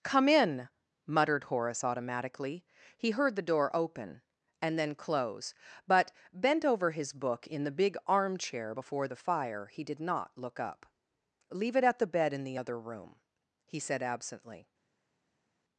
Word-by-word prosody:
"Come 270 0 +5
in," 195 - +6 0.4
muttered 150 -3 +3
Horace 120 -2 -1
automatically. 125 +6 -4 0.3
He 230 - +1
heard 275 -1 +2
the 200 - -1
door 160 -3 +2
open 160 - -3 0.4
and 160 0 0
then 150 -1 0
close, - - -3 0.3
but, 185 -1 +6 0.2
bent 285 - +3
over 220 - +4
his 150 -3 -5
book 130 -4 -3
in 150 -2 -5
the 145 - -1
big 195 +8 +2
armchair 185 - +1
before 135 +2 -4
the 125 - -10
fire, 115 - -2
he 150 +9 -10
did 150 +1 -7
not 170 -4 -3
look 125 -1 -10
up. - - -7 0.6
"Leave 225 +8 -2
it 260 - +6
at 245 0 +5
the 230 - +3
bed 160 -4 +2
in 135 -1 -5
the 130 -1 -6
other 125 -2 -5
room," 115 -6 -13 0.4
he 155 - -8
said 135 -2 -2
absently. 120 -2 -7
150 Hz, 160 wpm, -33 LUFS, 125-185 Hz, 0.6 s, in